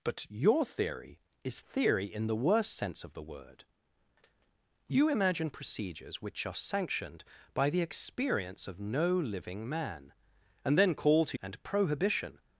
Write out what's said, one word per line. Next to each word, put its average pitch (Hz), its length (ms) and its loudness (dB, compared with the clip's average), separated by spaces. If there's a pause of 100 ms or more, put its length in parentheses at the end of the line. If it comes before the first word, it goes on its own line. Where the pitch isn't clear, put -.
But - 260 -4
your 202 360 4
theory 69 540 -4 (240)
is - 160 -6
theory 110 520 0
in 107 160 -2
the 110 80 2
worst 185 400 2
sense - 280 -4
of 80 100 -14
the 78 80 -10
word. 69 440 -12 (1200)
You 285 220 4
imagine 185 400 2
procedures - 720 -6
which - 240 -6
are 92 100 -4
sanctioned - 680 -4 (300)
by 143 160 2
the 175 120 2
experience 165 880 -2
of 92 120 -8
no 139 360 2
living 107 540 -2
man, 101 440 -6 (520)
and 143 120 6
then 185 180 6
call 156 300 6
to 127 160 -4
and 95 220 -8
prohibition. 170 760 0 (200)